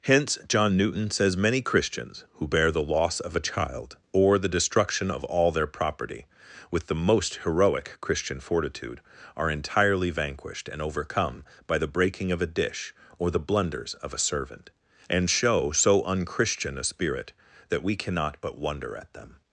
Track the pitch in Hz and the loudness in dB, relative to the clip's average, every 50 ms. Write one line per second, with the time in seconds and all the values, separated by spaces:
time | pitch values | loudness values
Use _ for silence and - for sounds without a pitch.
0 | - - 135 143 147 - - - - - - 107 107 104 95 92 98 107 - 95 | 6 6 4 4 4 2 -6 -8 -4 0 2 4 4 4 4 4 2 2 0 -2
1 | 107 101 - - 101 98 90 92 101 110 127 135 - - - 87 - - - - | -4 -4 0 2 2 2 4 2 2 2 2 0 0 2 2 2 2 0 -6 -8
2 | 60 - - - - _ _ - 82 76 80 82 80 80 78 82 73 76 78 78 | -10 -10 -14 -18 -20 _ _ -8 -4 0 2 2 2 2 2 0 0 0 2 2
3 | 82 82 - - - 87 80 85 78 - - - 80 65 65 60 55 - - _ | 2 0 -2 -4 -8 -4 -4 -4 -4 -2 -4 -4 -4 -4 -6 -10 -12 -14 -18 _
4 | _ _ - 95 95 98 101 98 92 92 87 85 - - - 107 98 - - - | _ _ 4 6 6 6 6 4 2 0 0 0 0 2 2 2 2 2 -2 -4
5 | 98 95 73 67 - - 85 87 85 87 80 80 78 73 - - 80 78 76 - | -2 -4 -4 -6 -6 -2 2 4 4 4 4 2 -2 -2 -2 -4 -4 -4 -2 -6
6 | 60 - - 57 - _ _ _ - - - - - _ - 85 - - 80 80 | -10 -10 -10 -14 -14 _ _ _ -20 -20 -20 -20 -10 _ -4 -4 -2 -2 -4 0
7 | 85 95 113 107 87 - - - - 85 80 85 98 98 71 67 - - - _ | 4 4 4 4 2 -2 -6 -4 -4 0 4 4 4 4 4 0 -4 -8 -16 _
8 | - - 78 - - - 67 67 - - 85 85 78 69 - - - 57 60 - | -4 -2 -2 -2 -2 -6 -8 -10 -4 0 0 0 0 -2 -8 -8 -10 -10 -12 -14
9 | _ _ - - - - - - 80 80 76 76 71 - - 107 101 101 98 92 | _ _ -20 -20 -20 -16 -6 -4 -2 -2 -2 -4 -6 -2 2 2 4 4 4 2
10 | 90 87 78 80 76 71 69 69 - - - - - - - 76 76 78 76 76 | 0 -2 -2 -2 -4 -4 -8 -10 -14 -12 -12 -12 -12 -12 -8 -6 -6 -4 -4 -4
11 | 73 - - 104 90 69 64 - - - - - _ - 82 76 80 76 71 90 | -6 -2 -2 -2 -2 -2 -4 -10 -18 -20 -20 -20 _ -2 0 0 0 -2 2 2
12 | 90 90 92 - 95 90 90 85 87 80 82 95 80 - - - - - _ _ | 2 2 0 -2 -2 -2 0 -2 -2 -2 0 -2 -2 -2 -4 -8 -12 -12 _ _
13 | - - - _ 87 87 82 82 76 - 101 104 92 80 69 60 - - - - | -20 -20 -8 _ -2 0 0 -2 0 2 2 2 2 0 -4 -6 -10 -12 -12 -12
14 | - 71 69 - - - 76 73 65 - - - - - _ _ _ _ _ _ | -12 -10 -4 -4 -2 -2 -2 -4 -4 -6 -12 -18 -18 -20 _ _ _ _ _ _
15 | - - 85 90 90 87 - - - 120 113 85 67 73 78 - - 104 101 98 | -4 -2 0 0 2 2 0 2 2 4 4 2 2 2 2 4 6 6 6 4
16 | - 87 95 95 90 85 - - 117 - - - - 76 71 65 62 - - - | 4 0 -2 -2 -2 -4 0 0 0 0 0 -4 -6 -8 -6 -6 -6 -6 -4 -2
17 | 92 78 65 64 - - _ _ _ _ - - - _ 87 71 71 98 110 98 | -2 -2 -2 -4 -6 -10 _ _ _ _ -20 -20 -6 _ -4 -2 0 -2 -2 -2
18 | - - 92 85 76 76 73 _ - 85 - 65 73 76 73 69 64 58 52 - | -4 -2 -2 0 -2 -2 -4 _ -10 -10 -6 -4 -4 -4 -4 -4 -8 -10 -10 -12
19 | - _ - 57 55 - - _ _ _ | -14 _ -18 -18 -18 -18 -20 _ _ _